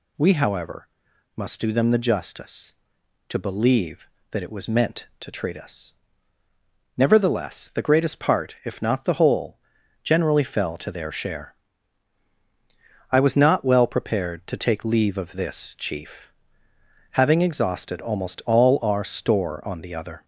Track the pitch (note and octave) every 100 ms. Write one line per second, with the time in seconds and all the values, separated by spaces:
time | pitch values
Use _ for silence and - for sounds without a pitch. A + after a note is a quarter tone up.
0 | _ - E3 D#3+ A#2+ F#2+ E2+ - _ _
1 | _ _ _ - G2 - A2 A2 A#2 A#2+
2 | A#2+ G2+ - - - - - _ _ _
3 | _ _ _ A2 G2 F#2+ A#2+ B2 E2+ D2+
4 | - _ _ G#2 F2+ G#2 G#2 A2+ A#2 -
5 | - _ - - F#2 E2 - - - _
6 | _ _ _ _ _ _ _ _ _ -
7 | C#3 G#3+ F#3+ G#2 D2 - - - A2+ D#3
8 | E3 - - G#2+ D#2+ - A#2+ - A2 B2+
9 | - E3 D#3 G#2 D2+ _ _ _ _ _
10 | - E3 D#3+ D3+ C#3 - F2+ F2 - F2
11 | D#2 - F#2+ D#2 D2 _ _ _ _ _
12 | _ _ _ _ _ _ _ _ _ _
13 | _ C3 C3+ C#3+ D3 F3 C3+ B2+ A#2+ B2
14 | - G#2+ F2 E2+ - G#2+ - G#2+ A2+ A#2
15 | G#2+ F#2+ F2 F#2 F2 - - - - D2
16 | - - - _ _ _ _ _ _ _
17 | _ - C3 E3 F3+ - G2+ F2+ - F#2
18 | A#2 G2+ F#2 - - A2+ B2+ C#3 A2 G2+
19 | G2+ - - G#2 F2 D#2 G#2 F2 F2 E2
20 | E2 D#2+